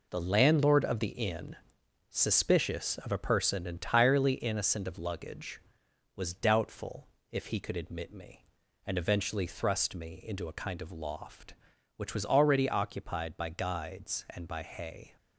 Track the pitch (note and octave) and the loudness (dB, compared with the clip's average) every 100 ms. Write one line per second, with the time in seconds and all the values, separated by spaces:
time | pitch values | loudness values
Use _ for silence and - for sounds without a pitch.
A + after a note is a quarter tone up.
0 | _ F#2 F2 G2+ C#3 D#3 C#3+ D3 C3+ A#2 | _ -4 2 6 6 6 6 4 2 -2
1 | A2 - G#2 E2 F#2+ - _ _ _ _ | -2 -2 -4 -4 -8 -14 _ _ _ _
2 | _ - - - - F3 - E2 - - | _ -2 2 2 4 4 4 -4 -4 -6
3 | - G2+ - G#2+ - G2 F2 F2 - A#2 | -2 -2 2 2 2 -2 -4 -6 2 6
4 | B2+ C#3 C3+ C3 A2+ G#2+ - A2 F#2+ F2+ | 6 6 4 2 0 0 0 -2 -4 -4
5 | E2+ E2+ - - - - _ _ _ _ | -4 -4 -8 -10 -12 -14 _ _ _ _
6 | _ - F2+ F2 G#2+ A2 - - - - | _ -6 -6 2 4 4 2 -6 -10 -10
7 | - _ _ A2+ - G#2 - F2+ D#2+ E2+ | -16 _ _ -6 -4 -4 -2 -6 -6 -8
8 | F2 G2+ - - _ _ _ _ - F#2 | -8 -12 -16 -20 _ _ _ _ -4 -2
9 | F2 G#2 - G#2+ F2+ - A2 G2 - F2+ | 2 2 2 -2 -4 0 0 2 -2 -4
10 | E2 D#2+ - F#2 E2+ - G2+ F2 F2 E2+ | -8 -10 -8 -6 -6 -6 -6 -6 -8 -6
11 | D2+ D2+ - - - - _ _ _ - | -6 -6 -10 -16 -20 -20 _ _ _ -10
12 | G#2 G#2 G2 C3+ D3+ C#3 C3 G#2 G#2 - | -6 -4 4 6 6 4 2 0 0 -4
13 | - E2+ E2 - E2 E2 F#2 F2 D#2+ F#2 | -4 -4 -4 -4 -6 -2 -2 -2 -4 -10
14 | - - - - E2+ D#2+ E2 - E2 - | -8 -8 -8 -10 -6 -6 -8 -8 -10 -10
15 | - _ _ | -18 _ _